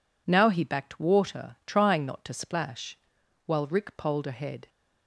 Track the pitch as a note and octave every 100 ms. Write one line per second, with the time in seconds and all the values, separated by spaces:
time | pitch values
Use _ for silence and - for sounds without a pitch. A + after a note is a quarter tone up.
0 | _ _ - F3+ A3 F3 C#3+ C#3+ - -
1 | D#3 G3+ F#3+ C#3 A2+ - - G#3 G#3 E3
2 | C3+ - - B2+ - F3 C#3+ A#2+ - -
3 | _ _ _ _ - D#3 C#3+ F3+ - -
4 | D#3 D3 C#3+ B2 C#3 B2+ - _ _ _